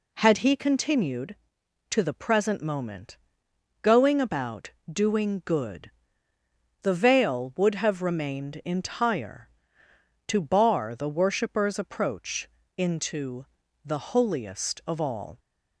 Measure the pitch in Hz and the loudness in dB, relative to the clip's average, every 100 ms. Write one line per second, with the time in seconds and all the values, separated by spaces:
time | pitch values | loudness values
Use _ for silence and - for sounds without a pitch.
0 | _ - 220 208 262 277 285 269 - 285 | _ 4 4 6 4 2 0 0 0 0
1 | 156 123 139 - _ _ _ _ _ - | 0 -4 -8 -14 _ _ _ _ _ -2
2 | 156 - - 220 214 202 156 143 120 98 | -2 -4 0 0 2 -4 -4 -4 -6 -10
3 | 107 - _ _ _ _ _ _ 214 233 | -16 -20 _ _ _ _ _ _ 6 6
4 | 277 285 254 147 123 107 - _ - 160 | 6 2 0 -2 -4 -8 -14 _ -8 0
5 | 214 214 208 196 - 160 117 87 - _ | 2 2 -2 -4 0 -2 -2 -10 -16 _
6 | _ _ _ _ _ _ _ _ 196 175 | _ _ _ _ _ _ _ _ -2 4
7 | 240 262 196 123 131 135 202 202 220 185 | 6 6 4 0 -4 2 2 4 0 0
8 | 180 170 143 139 139 147 - 185 - - | -2 -2 -4 -6 -8 -10 -4 -4 -4 -2
9 | 240 185 104 - - _ _ _ _ _ | 0 0 -6 -14 -20 _ _ _ _ _
10 | _ _ - 208 147 190 226 170 110 120 | _ _ -2 -2 2 4 4 2 -4 -6
11 | 147 147 190 - 113 107 104 101 101 - | -4 0 0 0 -4 0 -2 -2 -8 -4
12 | 175 98 - - - _ _ - 180 165 | -4 -4 -8 -8 -10 _ _ -4 -2 -2
13 | - 156 135 123 - _ _ _ 143 147 | -4 -6 -6 -8 -14 _ _ _ -6 -6
14 | - 247 233 156 104 95 - - - 160 | 0 2 2 -2 -6 -6 -6 -6 -6 -4
15 | 147 110 98 - _ _ _ _ | -4 -4 -10 -16 _ _ _ _